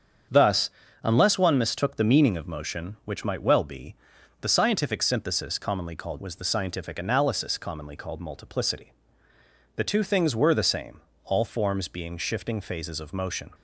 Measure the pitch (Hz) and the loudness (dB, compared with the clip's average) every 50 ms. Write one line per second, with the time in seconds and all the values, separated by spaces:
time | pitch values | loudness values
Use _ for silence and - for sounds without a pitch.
0 | _ _ _ _ _ _ 123 139 131 107 98 - - - _ - - - _ _ | _ _ _ _ _ _ 6 8 8 8 6 2 -2 -2 _ -18 -20 -20 _ _
1 | - 113 113 127 185 208 - - 185 170 147 131 117 - - - - 139 - - | 0 4 6 6 6 6 4 4 4 4 6 4 2 0 0 0 -2 -2 2 2
2 | 107 107 127 151 151 120 92 82 76 80 82 73 76 - - 87 82 92 107 _ | 4 6 6 6 6 6 4 0 -4 -6 -6 -6 -6 -6 -6 -6 -8 -8 -10 _
3 | _ - 101 - - 104 95 80 - 113 147 120 85 71 69 65 65 82 - _ | _ -8 -8 -4 -4 -4 -4 -2 2 4 4 4 2 -2 -8 -12 -12 -14 -16 _
4 | _ _ _ - - _ _ _ - 107 - 170 196 240 233 - 151 131 117 92 | _ _ _ -20 -20 _ _ _ -4 0 2 2 2 2 2 0 0 -2 -2 -2
5 | - - 127 113 - 95 95 - 78 71 - - - - - 92 87 85 85 82 | 0 0 0 -2 -2 -2 -4 -4 -4 -6 -8 -6 -4 -2 -2 -2 -4 -6 -8 -8
6 | - 87 78 73 - 92 - - 90 - - 107 95 92 - 92 85 - 80 - | -6 -8 -8 -6 -8 -10 -10 -8 -6 -4 -2 -2 -2 -2 -4 -6 -8 -8 -8 -6
7 | 90 98 120 135 147 139 107 - - - - - - - 80 78 73 73 73 - | -2 0 2 2 2 2 0 -2 -4 -6 -6 -6 -6 -8 -8 -8 -10 -12 -12 -10
8 | - 87 82 80 87 78 69 - - - - 127 117 - - - - _ _ _ | -10 -10 -8 -8 -8 -10 -10 -12 -14 -4 -4 -2 -2 -2 -4 -6 -10 _ _ _
9 | _ _ _ _ _ _ _ _ _ _ _ _ _ _ _ - 110 - - 214 | _ _ _ _ _ _ _ _ _ _ _ _ _ _ _ -4 -4 0 0 0
10 | 202 - 202 185 170 156 120 110 131 165 151 110 95 - - 85 64 57 60 - | 0 2 2 2 2 2 2 2 2 4 4 2 2 0 -2 -2 -8 -10 -16 -20
11 | _ _ _ _ _ - 98 101 117 - - 120 107 98 98 98 92 - - 90 | _ _ _ _ _ -2 0 0 0 0 -2 -2 0 0 0 -2 -4 -6 -8 -8
12 | 85 85 87 85 - - 113 104 - - 113 104 - - 92 82 82 - 80 78 | -8 -8 -8 -6 -4 -4 -4 -4 -4 -4 -4 -4 -4 -6 -6 -6 -6 -6 -8 -8
13 | 78 76 - 95 95 92 - - - - - _ | -8 -6 -4 -4 -4 -4 -4 -8 -10 -12 -18 _